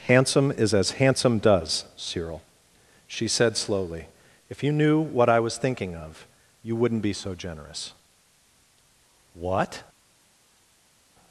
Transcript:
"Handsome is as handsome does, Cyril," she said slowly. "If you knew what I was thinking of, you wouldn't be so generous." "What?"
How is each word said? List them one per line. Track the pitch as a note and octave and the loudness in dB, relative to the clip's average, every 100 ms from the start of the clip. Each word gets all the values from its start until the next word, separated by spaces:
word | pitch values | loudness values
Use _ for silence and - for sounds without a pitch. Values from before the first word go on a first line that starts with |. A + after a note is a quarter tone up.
| - | 6
"Handsome | B2+ C3 D3 C#3 | 4 6 2 2
is | C3+ A2 | 2 2
as | G#2 F2+ | 2 0
handsome | - C3+ A#2 C3 A2+ | 2 2 2 0 2
does, | A2 F#2+ D#2+ - - | 4 4 2 -6 -8
Cyril," | - - F#2 E2 D#2+ _ _ _ _ _ _ _ | -14 -10 -8 -8 -12 _ _ _ _ _ _ _
she | - A2 | -8 -4
said | - A#2 G#2 | 0 0 0
slowly. | - G2 F2+ E2 E2 _ _ _ _ | -4 -4 -4 -10 -14 _ _ _ _
"If | - | -6
you | C#3 | -2
knew | D3+ D3+ D3+ | 2 2 2
what | D#3 B2 A#2+ | 0 2 4
I | A#2 | 4
was | A2+ - | 2 -2
thinking | C3 B2 F#2+ | -4 -4 -8
of, | E2 D#2 - - _ _ _ | -8 -14 -18 -20 _ _ _
you | A2+ | -8
wouldn't | A2+ A#2+ A2+ | 0 0 0
be | G#2 | -2
so | F#2+ G2 | -4 -8
generous." | F2+ F2+ D#2 D2 D#2 - - _ _ _ _ _ _ _ _ _ _ _ _ _ | -10 -12 -14 -14 -14 -14 -18 _ _ _ _ _ _ _ _ _ _ _ _ _
"What?" | F2+ F2+ F#2+ - - - _ _ _ _ _ _ _ _ _ _ _ _ _ _ | -10 -2 -2 -2 -6 -18 _ _ _ _ _ _ _ _ _ _ _ _ _ _